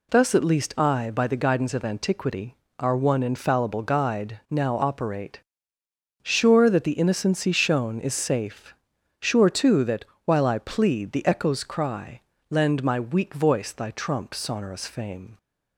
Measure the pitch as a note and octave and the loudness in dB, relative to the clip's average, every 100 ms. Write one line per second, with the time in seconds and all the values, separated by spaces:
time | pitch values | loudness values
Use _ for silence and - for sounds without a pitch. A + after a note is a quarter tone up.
0 | _ A#3+ B3+ E3+ D#3 D#3 - - D3+ C3 | _ 2 4 2 2 0 0 0 0 0
1 | A2+ A2 B2 C3 C3+ B2+ B2+ C3 A2+ G2+ | -2 -2 -2 0 0 0 -2 -2 -4 -4
2 | - F#3+ C#3 F#2+ A2+ _ _ - B2+ B2+ | -4 -2 -4 -6 -10 _ _ -6 -2 0
3 | C#3 C3+ B2 B2 - B2+ A#2 G#2+ A2 C#3+ | 2 2 0 -2 0 0 0 -4 -2 0
4 | C3+ G#2+ G#2+ A2 _ D3 C3+ A#2+ C#3 C#3 | 0 -2 -6 -12 _ -2 -2 0 -2 -2
5 | A#2 G2+ G2+ - _ _ _ _ _ _ | -6 -6 -10 -16 _ _ _ _ _ _
6 | _ _ - - A3+ A3+ A#3 F3+ - - | _ _ -4 2 6 6 6 4 0 0
7 | E3+ F#3 F#3+ F#3 F#3 F3 - D3+ A2+ A2+ | 0 2 0 0 0 0 2 0 0 -4
8 | C3+ - - B2+ G#2 - - _ _ _ | -4 -4 -2 -2 -2 -10 -20 _ _ _
9 | _ _ - A#3+ F#3+ - C4+ F3 A#2 A2 | _ _ 0 4 4 4 4 4 2 -2
10 | - _ - D#3 C3+ A2 - - G#3+ A#2 | -6 _ 0 2 2 0 -4 0 2 0
11 | G2+ C#3 - F#3 E3 C3+ - - C#3+ G#2+ | -2 -2 0 0 -2 -2 -6 -4 -4 -6
12 | G2 B2 _ _ _ D3+ D3+ D3 C3 B2 | -12 -18 _ _ _ 0 2 2 0 -2
13 | A#2 F3 G3 C#3+ D#3 A#2 - - A2 - | 0 -2 -2 0 2 2 -2 -10 -10 -8
14 | - C3 F#2+ - - A2 G2 F#2 - - | -4 -4 -6 -10 -6 -6 -8 -10 -10 -10
15 | G#2+ F#2 F#2+ A2 _ _ _ | -10 -10 -14 -20 _ _ _